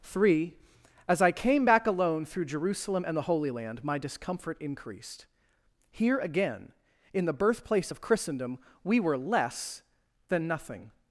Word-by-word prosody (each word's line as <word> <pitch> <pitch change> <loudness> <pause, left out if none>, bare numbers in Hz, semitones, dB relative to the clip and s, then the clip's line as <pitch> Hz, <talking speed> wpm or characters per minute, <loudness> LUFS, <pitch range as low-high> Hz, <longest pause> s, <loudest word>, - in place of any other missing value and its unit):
Three, 170 -5 +2 0.5
As 180 +1 +3
I 180 -1 +8
came 260 - +3
back 225 -1 +7
alone 175 -6 +1
through 170 +4 -4
Jerusalem 185 +5 -2
and 165 -1 -3
the 150 - 0
Holy 150 -2 0
Land, 115 0 -8
my 145 0 -1
discomfort 165 +3 -7
increased. 135 -9 -10 0.6
Here 250 +5 +2
again, 185 +3 -2 0.4
in 190 -2 0
the 160 - +1
birthplace 210 - +1
of - - -10
Christendom, 135 - -1 0.2
we 225 +7 +4
were 155 - +1
less 130 - -2 0.5
than 170 -3 0
nothing. 140 -10 -6
165 Hz, 145 wpm, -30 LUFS, 145-195 Hz, 0.6 s, I